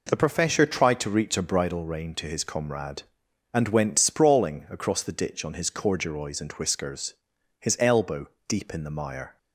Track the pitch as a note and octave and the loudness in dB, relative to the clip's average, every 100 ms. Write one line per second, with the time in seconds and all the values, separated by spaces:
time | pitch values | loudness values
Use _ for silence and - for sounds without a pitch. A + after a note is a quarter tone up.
0 | - - D3 - E3 - D3 - B2 B2 | -2 2 2 2 2 4 2 4 4 4
1 | G#2+ G#2 G#2+ - F2 F#2 F2 F2 E2 D#2+ | 0 0 2 -2 2 2 2 -2 -6 -6
2 | E2 D#2+ D#2+ D#2 - D#2+ D2+ C#2+ C#2+ C#2+ | -6 -8 -6 -6 -4 -6 -6 -8 -8 -10
3 | - _ _ _ _ A#2+ A2 A2 G#2+ - | -16 _ _ _ _ 0 4 4 4 2
4 | - - D3+ C#3 F2 D2 D2+ F2+ - F#2+ | 0 6 6 6 4 -4 -12 -6 -2 -2
5 | - E2 F#2 - D#2+ D2+ E2+ - G#2+ F2+ | -4 -4 -6 -4 -8 -6 -6 -2 0 0
6 | D#2+ D2+ D2 D2 D2+ - D#2 - C#2+ C#2 | -2 -6 -6 -8 -10 -6 -4 -4 -6 -8
7 | - _ _ _ _ _ A#2 - B2 A#2 | -12 _ _ _ _ _ -2 2 4 4
8 | G2 D2 D2 _ - G#2 - E2+ D2+ D2+ | 2 -6 -8 _ -4 -4 -4 -8 -6 -6
9 | C#2+ C2 C2 _ _ | -6 -8 -14 _ _